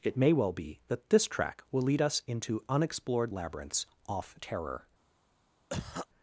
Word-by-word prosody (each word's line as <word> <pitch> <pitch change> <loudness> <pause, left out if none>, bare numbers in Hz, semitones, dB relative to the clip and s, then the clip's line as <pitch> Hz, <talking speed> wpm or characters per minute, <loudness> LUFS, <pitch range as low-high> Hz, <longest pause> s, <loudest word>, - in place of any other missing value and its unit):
It - - -1
may 135 +5 +8
well 130 - +3
be 80 -4 -10
that 120 0 -5
this 220 0 +9
track - - -3
will 130 -1 +2
lead 140 +4 +3
us 150 0 +3
into 115 -3 -3
unexplored 125 -6 0
labyrinths 80 -6 -3 0.2
off - - -6
terror. 65 -2 -6
120 Hz, 145 wpm, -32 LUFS, 95-145 Hz, 0.2 s, this